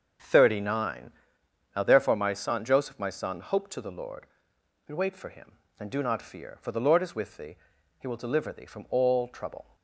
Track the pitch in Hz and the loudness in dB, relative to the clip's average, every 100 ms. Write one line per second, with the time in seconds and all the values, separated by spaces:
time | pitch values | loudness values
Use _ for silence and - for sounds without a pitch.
0 | _ _ - 151 123 104 101 110 104 62 | _ _ 4 6 6 4 -2 -2 -4 -6
1 | 62 _ _ _ _ _ _ 101 101 131 | -16 _ _ _ _ _ _ -2 6 6
2 | 135 107 101 98 - 117 110 135 143 - | 6 0 0 -2 -2 -4 2 2 2 -6
3 | 98 - 98 90 - 196 196 - 101 90 | -6 -4 -6 -6 -2 -2 -2 -10 -10 -10
4 | 58 53 - _ _ _ _ _ - 151 | -10 -12 -18 _ _ _ _ _ -12 -4
5 | 190 196 90 80 - _ _ _ 104 135 | -4 -4 -14 -14 -20 _ _ _ -6 -2
6 | 131 113 - 90 65 - - 113 131 170 | 0 -2 -4 -14 -14 -10 -6 0 4 4
7 | 175 113 98 - 76 87 _ _ _ _ | 2 -4 -6 -8 -12 -14 _ _ _ _
8 | 131 117 117 147 104 87 - 107 - 123 | -8 -6 -2 -2 -2 -10 -14 -14 -4 2
9 | 127 127 123 - 90 - - _ | 2 2 -2 -8 -10 -10 -18 _